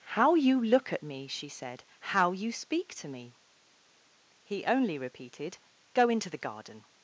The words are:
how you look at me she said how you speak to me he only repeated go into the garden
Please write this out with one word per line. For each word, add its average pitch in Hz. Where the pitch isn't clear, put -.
how 285
you 262
look 233
at -
me 139
she -
said 123
how 185
you 202
speak -
to -
me 123
he 202
only 220
repeated 131
go 240
into 220
the 147
garden 110